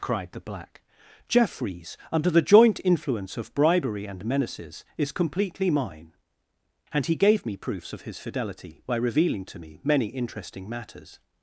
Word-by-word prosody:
cried - - -3
the - - -10
Black, - - -12 0.5
"Jeffreys, 100 - 0 0.2
under 160 +2 +2
the 170 +1 +6
joint 210 +7 +8
influence 135 - 0
of 115 - -8
bribery 145 - +2
and 95 0 -10
menaces, 135 +1 -4
is 145 -1 -1
completely 185 +2 -1
mine: 85 - -3 0.8
and 145 -3 0
he 165 - +1
gave 210 +1 +4
me 105 -4 -5
proofs - - -7
of - - -10
his - - -10
fidelity 80 - -7
by 125 - 0
revealing 120 - +1
to - - -13
me 80 -2 -16
many 140 -6 +2
interesting 105 -5 -8
matters. 120 -1 -11
135 Hz, 160 wpm, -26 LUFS, 100-170 Hz, 0.8 s, joint